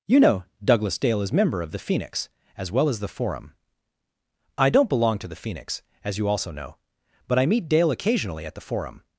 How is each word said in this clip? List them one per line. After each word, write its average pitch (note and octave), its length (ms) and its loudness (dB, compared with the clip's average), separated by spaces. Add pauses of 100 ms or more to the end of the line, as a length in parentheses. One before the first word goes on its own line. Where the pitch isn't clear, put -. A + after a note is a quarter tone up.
You B3+ 120 6
know, A#2+ 240 6 (200)
Douglas G#2 340 2
Dale A2+ 240 2
is G2 100 -2
member C#3 300 2
of D#2+ 100 -6
the G2 80 -6
Phoenix, - 480 -4 (300)
as F#2 140 -6
well C#3 180 2
as A2 100 -2
the G2+ 80 -4
Forum. D2 460 -6 (1040)
I C3+ 120 4
don't A#3+ 200 4
belong A2+ 300 2
to - 80 -10
the E2+ 80 -10
Phoenix, - 480 -10 (200)
as G2+ 140 -4
you G#2 100 -2
also G2+ 240 -2
know, C#2+ 260 -10 (500)
but B2 100 2
I C3 80 2
meet F3+ 240 -2
Dale D#3 220 4
occasionally A2 540 -2
at D#2 100 -10
the - 60 -14
Forum. D#2 420 -6 (160)